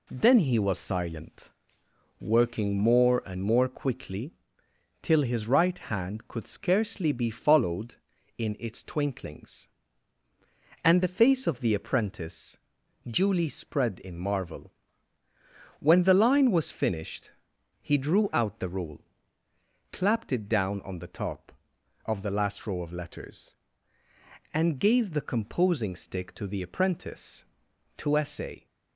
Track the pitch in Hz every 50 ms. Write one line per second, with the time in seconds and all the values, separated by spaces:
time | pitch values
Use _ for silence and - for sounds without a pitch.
0 | _ _ 131 127 165 233 262 233 160 131 123 110 101 98 90 - - - 101 90
1 | 90 85 82 78 80 80 _ - - - _ _ _ _ _ _ _ _ _ _
2 | _ _ _ _ 113 104 113 117 120 117 - - 104 101 98 98 104 113 120 123
3 | 123 123 123 123 - - 92 92 95 104 113 123 127 127 131 - - 135 - -
4 | - - 95 101 123 160 _ _ _ _ _ _ _ _ _ _ _ _ _ _
5 | - - 160 151 143 117 123 113 107 110 127 151 175 185 180 - - - 110 98
6 | 90 92 101 110 - _ - 117 - - - - - - 180 208 220 - - -
7 | 180 156 135 120 120 117 110 - - 147 156 156 107 87 85 92 113 123 - _
8 | _ _ _ _ _ _ _ - 117 107 104 - - 113 - - - - - 151
9 | 147 147 127 - - 82 76 - - - - - - _ _ _ _ _ _ _
10 | _ _ _ _ _ _ _ _ _ _ _ _ _ _ - _ - 165 175 180
11 | 180 180 - - 226 269 269 254 - 175 143 - 123 113 104 98 - - - 123
12 | 107 98 - - 85 82 - - - - - _ _ _ _ _ _ _ _ _
13 | _ 123 113 - 190 202 196 175 170 147 - - - _ - 147 127 117 92 -
14 | - 95 87 85 92 98 101 98 92 82 80 71 - - _ _ _ _ _ _
15 | _ _ _ _ _ _ _ _ _ _ _ - - - _ _ 147 147 170 185
16 | 175 190 185 190 214 247 277 285 277 247 196 170 151 - - - 147 120 87 80
17 | 78 - - - - - _ _ _ _ _ _ _ _ _ _ _ - 147 139
18 | 131 147 170 208 214 - - 139 117 104 - _ 98 87 90 95 87 76 76 -
19 | _ _ _ _ _ _ _ _ _ _ _ _ _ _ _ _ _ _ - -
20 | 180 202 220 226 - - 135 113 104 101 110 101 95 95 104 101 - 98 95 85
21 | 85 85 - - 110 87 73 - _ - - _ _ _ _ _ _ _ _ _
22 | _ - 110 101 95 101 98 104 104 101 - - - 110 95 90 87 82 85 87
23 | 85 85 - 82 - - - - - - _ _ _ _ _ _ _ _ _ _
24 | _ _ _ _ _ - - - _ _ - 156 165 170 151 127 180 208 240 254
25 | 226 190 156 147 - - 139 117 101 - - - 180 185 170 123 117 95 90 -
26 | - - - 92 90 - _ - 101 95 101 98 90 - - - 185 190 180 185
27 | - - - - - - - - - _ _ _ _ _ _ _ _ _ _ -
28 | - 147 147 147 151 - - - 87 71 73 - _ _ _ _ _ _ _